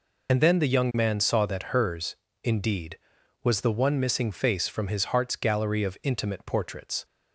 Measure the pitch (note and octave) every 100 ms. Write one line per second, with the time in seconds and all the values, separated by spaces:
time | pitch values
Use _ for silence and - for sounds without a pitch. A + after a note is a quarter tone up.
0 | _ _ - C3 D#3 F3+ C#3+ B2+ B2+ A#2
1 | A2+ G#2 - A2+ G2+ F#2+ - B2+ G#2 E2+
2 | - - _ _ B2 A2 A2 G2 E2 -
3 | _ _ _ _ B2 A2+ A#2+ G#2+ C3+ C#3+
4 | B2+ - A#2 - B2+ F#2 - - G2 G#2
5 | - B2 B2+ - A2+ G#2+ G#2+ G#2+ G2+ -
6 | C#3 B2 G2+ G2+ - A2 F#2 D#2 - -
7 | - _ _